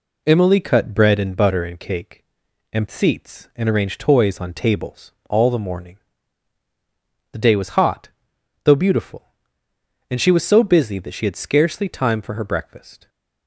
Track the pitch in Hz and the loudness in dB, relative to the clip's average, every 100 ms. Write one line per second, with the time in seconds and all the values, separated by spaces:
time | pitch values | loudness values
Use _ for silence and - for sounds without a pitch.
0 | _ _ - 160 180 196 - 120 101 104 | _ _ 2 4 4 2 2 -2 0 2
1 | 107 104 98 92 101 92 87 87 - 90 | 2 2 -2 0 0 0 -6 -12 -8 -8
2 | - - _ _ _ _ _ 110 110 - | -8 -20 _ _ _ _ _ -6 -6 -2
3 | 196 82 - - - - 110 107 98 - | -2 -2 -10 -20 -20 -4 -2 0 -2 -4
4 | - 135 104 - 87 - 117 98 - - | 2 2 2 -2 -10 -4 -2 -2 -4 -14
5 | - _ _ 107 123 120 98 90 90 95 | -20 _ _ 0 0 0 -6 -10 -12 -20
6 | _ _ _ _ _ _ _ _ _ _ | _ _ _ _ _ _ _ _ _ _
7 | _ _ _ 110 117 104 98 - 151 - | _ _ _ 0 2 2 0 0 0 -2
8 | - _ _ _ _ _ - 143 190 139 | -16 _ _ _ _ _ 2 4 2 0
9 | - - _ _ _ _ _ _ _ _ | -4 -20 _ _ _ _ _ _ _ _
10 | _ 127 185 170 - 214 208 175 117 98 | _ -2 2 0 4 2 4 2 2 -8
11 | 90 - 107 - - 147 160 - 202 - | -10 -6 -6 -6 -2 0 0 -2 -8 -2
12 | 127 110 - 110 104 85 - - - - | -2 -2 -6 -10 -4 -6 -6 -20 -20 -20
13 | _ _ _ _ | _ _ _ _